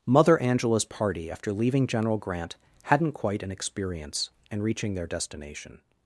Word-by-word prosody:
Mother 160 +6 +8
Angela's 120 -3 +2
party 90 -7 -3
after 105 - -5
leaving 125 +6 +2
General 115 -3 0
Grant 90 -5 -6 0.3
hadn't 150 +2 +4
quite 105 -6 -3
an 95 - -7
experience 90 -6 -4 0.2
and 105 -1 -5
reaching 110 -2 -2
their 90 -2 -5
destination. 75 -2 -8
105 Hz, 150 wpm, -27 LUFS, 95-125 Hz, 0.3 s, Mother